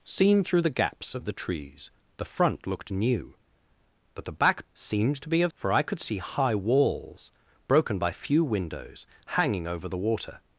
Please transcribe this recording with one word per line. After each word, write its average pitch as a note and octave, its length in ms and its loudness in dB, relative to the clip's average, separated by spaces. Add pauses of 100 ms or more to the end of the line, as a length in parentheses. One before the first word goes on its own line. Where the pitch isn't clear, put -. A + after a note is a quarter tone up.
Seen G3+ 400 4
through F3 200 2
the D#3 120 0
gaps - 380 -2
of - 120 -8
the - 80 -4
trees C#2+ 580 -6 (260)
the E2+ 80 -4
front - 400 0
looked F#2+ 260 -6
new, G2 440 0 (800)
but - 100 -10
the - 60 -6
back D#3 420 0
seemed A2+ 480 0
to D#3 80 -12
be E3 120 2
of E3+ 120 0
for - 180 -4
I A#2+ 120 4
could - 180 -4
see - 180 -4
high A#2+ 360 0
walls, G#2 760 0 (360)
broken C3 320 4
by F2 140 0
few D#3 320 0
windows, D#2+ 600 -4 (200)
hanging G#2 420 0
over F2 220 -4
the F2+ 80 -2
water. G2 440 -2 (180)